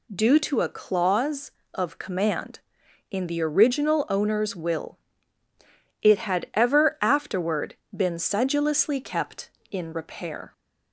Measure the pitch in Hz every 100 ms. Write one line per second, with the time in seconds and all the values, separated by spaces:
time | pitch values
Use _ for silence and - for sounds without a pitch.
0 | _ 175 214 302 - 247 170 - - 180
1 | 175 208 285 285 - _ _ - 175 -
2 | - 180 214 175 - - _ _ _ _
3 | _ 190 175 165 160 156 247 247 302 311
4 | - 196 208 214 214 202 165 165 - -
5 | _ _ _ _ _ _ _ _ _ _
6 | 214 202 208 180 - - 240 294 311 -
7 | 214 285 - 190 165 156 190 - _ 165
8 | 185 170 - 185 269 294 294 294 - 277
9 | - 170 151 - - _ _ 190 165 160
10 | 156 - 170 - - _ _ _ _